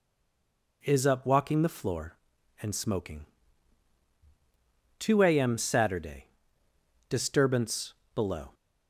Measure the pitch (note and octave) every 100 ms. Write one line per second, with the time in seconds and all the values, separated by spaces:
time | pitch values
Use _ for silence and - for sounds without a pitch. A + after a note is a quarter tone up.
0 | _ _ _ _ _ _ _ _ - C#3
1 | C#3 B2+ B2+ C3+ - D3+ D#3+ - G#2 E2
2 | D#2+ _ _ _ _ _ G#2+ G2 - F#2
3 | - D2+ D2+ _ _ _ _ _ _ _
4 | _ _ _ _ _ _ _ _ _ _
5 | - G#3+ F#3 D3+ B2+ A2+ - B2+ G#2+ F2+
6 | D#2 C#2 _ _ _ _ _ _ _ _
7 | _ B2 - D3 C3+ B2+ A2 - - _
8 | _ - G2+ E2 C2+ _ _ _